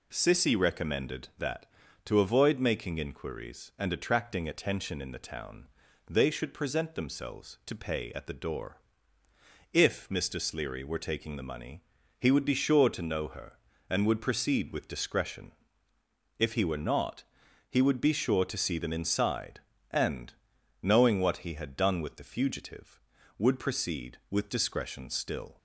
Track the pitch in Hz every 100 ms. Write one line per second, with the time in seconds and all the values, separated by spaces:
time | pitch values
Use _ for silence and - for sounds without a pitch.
0 | _ - - 185 156 107 90 - 80 71
1 | 64 65 - _ 69 - - _ - _
2 | - 107 95 123 143 135 127 110 92 80
3 | 73 69 71 58 58 60 - - 98 85
4 | - 117 113 95 80 - - 98 - 76
5 | 67 62 - 58 52 53 - _ _ _
6 | - 87 147 147 147 - 143 156 160 -
7 | 78 - 58 53 - - - 113 - 76
8 | 60 73 - 71 82 73 53 - _ _
9 | _ _ _ _ _ - _ 165 147 -
10 | - 92 - 87 - 80 71 65 69 80
11 | - 78 78 71 65 62 60 78 _ _
12 | _ _ 123 139 139 131 - 151 127 -
13 | 82 78 76 67 55 _ _ _ _ 92
14 | 104 110 127 120 - 131 82 76 - 80
15 | - 101 85 - 50 _ _ _ _ _
16 | _ _ _ - 110 117 87 76 87 135
17 | 62 - - _ _ _ _ 127 135 127
18 | 143 - - 98 92 98 - 85 80 82
19 | 82 - 113 60 50 - _ _ _ 151
20 | 113 65 57 _ _ _ _ _ 95 110
21 | 123 101 92 82 - 73 73 67 95 92
22 | 76 - - - 135 - - - - _
23 | _ _ _ - 120 131 - 123 - 73
24 | 60 - _ 101 - 120 - - 65 -
25 | 64 - - 73 52 -